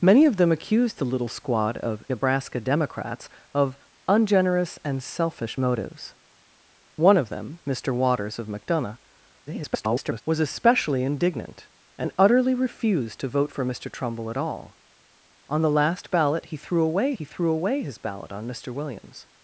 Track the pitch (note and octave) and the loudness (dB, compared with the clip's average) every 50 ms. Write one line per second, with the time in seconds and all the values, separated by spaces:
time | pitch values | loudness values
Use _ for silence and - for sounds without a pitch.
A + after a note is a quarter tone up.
0 | F3 F3+ G#3 C4 D#4 D4+ G#3+ E3+ F3+ E3+ E3 D#3 - - G#3+ A3+ B3 A3+ - - | 8 8 8 8 8 6 6 4 4 4 4 0 0 0 2 2 2 0 0 -4
1 | C#3+ B2 B2 B2 B2 A#2 - - - - A#2+ A2 G#2+ G#2+ A#2+ - - A#2 A2 G#2+ | -2 -2 0 -2 -2 -4 -6 -8 -4 0 0 2 2 0 -2 -2 -4 -4 -4 -4
2 | - - B2+ G#2+ C3 C3 C3 C3+ - - - B2+ G#2+ B2+ C#3 E3 D#3 - - - | -4 -6 -4 0 0 0 0 0 -2 -4 -8 -4 0 0 0 0 0 -4 -4 -8
3 | - A2+ A2+ - - - - - - _ - C#3+ C#3+ C3+ C3 - _ _ _ _ | -8 -8 -8 -10 -12 -20 -20 -20 -20 _ 0 0 0 0 0 -10 _ _ _ _
4 | _ - G3 A3+ A3+ G3 G3+ F#3+ F#3 F#3 F3+ F3+ F3+ - - - - D3+ C3+ C3+ | _ 2 4 4 4 4 4 4 4 4 2 0 0 -2 -6 -8 -4 -4 -4 -4
5 | B2+ - - - E3+ E3 - - B2+ A2 - - C3 B2+ B2 A2 F#2 - - - | -6 -8 -4 -2 -2 -2 -2 -6 -8 -6 -2 0 0 0 0 0 -2 -8 -10 -16
6 | - - - _ _ _ _ _ _ _ _ _ _ _ _ _ _ _ _ - | -18 -20 -20 _ _ _ _ _ _ _ _ _ _ _ _ _ _ _ _ 4
7 | D#3+ F#3 G#3 F3 B2 G#2+ E2 F2 G#2 A#2+ E3 E3+ _ C#3+ C3 - - C3+ B2 A#2+ | 6 6 6 6 2 0 -6 -8 -8 -10 -12 -8 _ -4 -4 -2 -2 -2 0 2
8 | C3 B2+ B2 A2 G#2 G#2+ - - A2 G#2+ G#2 G#2+ _ - E3+ D#3+ B2+ G2+ A2 - | 2 2 2 0 -2 -6 -6 -8 -6 -6 -8 -8 _ -2 -2 -2 -2 -4 -8 -12
9 | _ _ _ _ _ _ _ _ _ D3 E3+ - D3+ - - - - A3 - - | _ _ _ _ _ _ _ _ _ -10 -8 -8 -4 -4 -6 -4 0 -2 -2 0
10 | - - B2 A2 _ D#3+ D#3+ D3+ D#3 - - - - - B3+ - - - C#3 B2+ | -2 -4 -6 -4 _ -2 0 0 0 -2 -4 2 2 4 4 4 0 -2 -2 0
11 | B2+ C3+ D3 C3+ E3+ F3+ D#3+ B2 F2 - - - - - _ _ _ _ _ - | 0 -2 0 0 0 -2 -2 -4 -8 -10 -16 -20 -20 -20 _ _ _ _ _ -6
12 | - - - - F#3+ G3+ A#3+ B3+ B3 B3+ B3+ B3 C4 B3+ - - - A3 G3+ D3 | -6 -4 2 4 4 6 6 4 4 2 0 0 0 -2 -2 -2 0 2 2 2
13 | A#2 A2 - - - B2 A#2 C#3 C#3+ C#3+ - - B2+ B2+ B2 - - B2+ - - | 0 -2 -6 -6 -8 -2 0 0 0 0 -2 -4 -4 -4 -4 -6 -10 -12 -8 -6
14 | C3+ A#2+ A#2 A2+ A2+ A2+ A#2 C3 D3+ D#3+ A2+ E2 - F2+ - _ _ _ _ _ | -6 -4 -4 -4 -6 -4 -4 -4 -4 -4 -6 -8 -12 -16 -20 _ _ _ _ _
15 | _ _ _ _ _ _ _ _ _ - C#3+ D#3 D#3+ D#3 D3 D3 D3 D#3 F3+ - | _ _ _ _ _ _ _ _ _ -4 -2 0 2 4 4 4 4 2 0 -4
16 | - - - F3 D#3 C#3+ D3+ E3+ - - D#3+ C#3+ - - F#3 E3+ D#3+ D#3+ D#3+ F#3 | -6 -2 0 2 2 2 0 -2 -4 -8 -12 -12 -6 -2 0 0 2 2 0 0
17 | A#3+ C#4+ C#4 - D#3 - - - E3+ E3 D#3+ D#3+ E3+ G3+ C4 D4 A3 D3 A#2 - | 0 0 -2 -4 -8 -12 -4 -2 0 0 0 0 0 -2 -2 -2 -4 -6 -8 -8
18 | - A2 G2 G2 F2 - G2 G2+ A2 A#2+ B2 - - B2+ A#2+ C3+ D3+ D3 A#2 - | -8 -8 -8 -8 -10 -10 -8 -8 -8 -8 -8 -8 -10 -8 -6 -6 -6 -6 -8 -10
19 | - - - - - _ _ _ | -14 -18 -20 -20 -20 _ _ _